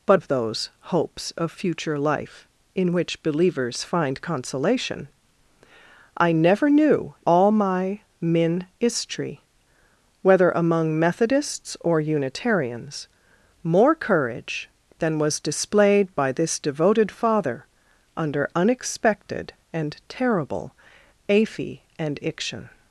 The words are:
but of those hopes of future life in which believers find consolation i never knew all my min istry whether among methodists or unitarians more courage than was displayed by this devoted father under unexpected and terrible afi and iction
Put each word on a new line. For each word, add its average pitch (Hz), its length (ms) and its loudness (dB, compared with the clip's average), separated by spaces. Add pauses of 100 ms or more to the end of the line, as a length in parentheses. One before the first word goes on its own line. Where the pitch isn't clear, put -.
but 196 140 6
of 180 140 2
those 117 420 -4 (100)
hopes - 520 -4
of 165 200 -6
future 160 460 -4
life 143 500 -4 (260)
in 180 180 0
which - 300 -4
believers 147 600 -2
find 143 360 -2
consolation 151 880 -4 (1080)
i 170 140 2
never 175 380 4
knew 285 440 4 (120)
all 180 260 4
my 190 500 0 (200)
min 170 460 0 (140)
istry 143 580 -4 (840)
whether 185 300 6
among 165 460 0
methodists 226 840 0
or 170 180 2
unitarians 143 1080 -4 (540)
more 202 320 4
courage 135 760 -4 (300)
than 160 200 0
was 151 220 -2
displayed 202 760 2
by 135 160 0
this 165 280 -2
devoted 180 520 2
father 202 540 -2 (500)
under 147 400 -2
unexpected - 1000 -2 (200)
and 156 240 -6 (100)
terrible 180 680 -4 (540)
afi 208 520 0 (180)
and 151 220 -4
iction - 500 -8 (180)